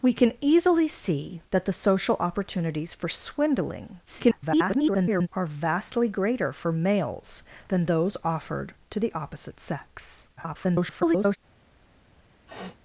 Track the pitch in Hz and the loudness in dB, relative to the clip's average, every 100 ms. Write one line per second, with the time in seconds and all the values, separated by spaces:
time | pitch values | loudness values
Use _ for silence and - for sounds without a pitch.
0 | 254 240 233 - 285 330 359 330 320 - | 2 4 4 4 4 6 6 4 2 -2
1 | - 147 156 170 _ 185 190 - 208 190 | -2 -2 -4 -12 _ 0 0 0 2 2
2 | - 220 175 - 190 185 165 156 165 - | 2 0 0 -4 -4 -2 -2 -4 -6 -8
3 | 170 - - - 302 247 139 - - 180 | -6 -6 -6 -2 2 2 0 -6 -12 -16
4 | - - - - 147 156 185 262 247 196 | -16 4 4 4 0 2 2 2 2 2
5 | 185 190 180 190 170 147 165 175 - 240 | 2 2 0 -2 -4 -2 -2 -2 -2 0
6 | 233 196 196 247 147 131 170 165 175 202 | 0 0 -2 0 -4 -2 -2 0 2 2
7 | 135 87 - - - - - 185 170 165 | 0 -6 -12 -14 -16 -20 -2 0 2 2
8 | 180 - 165 160 - 147 135 - _ 208 | 2 -2 -4 -4 -6 -8 -8 -14 _ -4
9 | 220 160 147 - - - - 147 - - | -2 -4 -10 -12 -14 -14 -8 -8 -8 -16
10 | - - - - 165 147 185 175 277 - | -14 -16 -18 -14 -12 -4 0 0 0 0
11 | 339 330 202 196 _ _ _ _ _ _ | 2 4 2 0 _ _ _ _ _ _
12 | _ _ _ _ - - 185 - | _ _ _ _ -18 -14 -14 -14